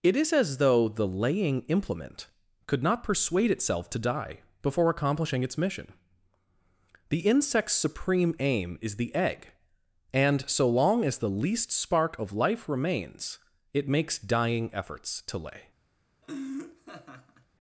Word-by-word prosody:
It 180 - +5
is 310 +3 +2
as 210 - +3
though 125 -5 +5
the 110 -1 -1
laying 130 - 0
implement 190 +5 -3 0.4
could - - -1
not 235 0 +1
persuade 200 0 +2
itself 85 - -1
to 125 - -3
die 120 +2 -4 0.2
before 165 +4 +3
accomplishing 150 -4 0
its 130 +2 -5
mission. 185 - -3 1.2
The 150 - 0
insect's 225 +2 +3
supreme 170 +2 +1
aim 110 -11 -1
is 110 -2 -5
the 120 +2 -4
egg; - - -2 0.6
and, 140 0 +3
so 140 -2 +4
long 185 - +4
as 135 - -1
the 100 -4 -2
least 225 - 0
spark 165 -2 +1
of 105 -4 -6
life 170 - 0
remains, 140 - -3 0.3
it 140 -1 -1
makes 155 +3 +1
dying 115 +1 0
efforts - - -6
to - - -7
lay. - - -13
140 Hz, 135 wpm, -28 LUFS, 120-185 Hz, 1.2 s, It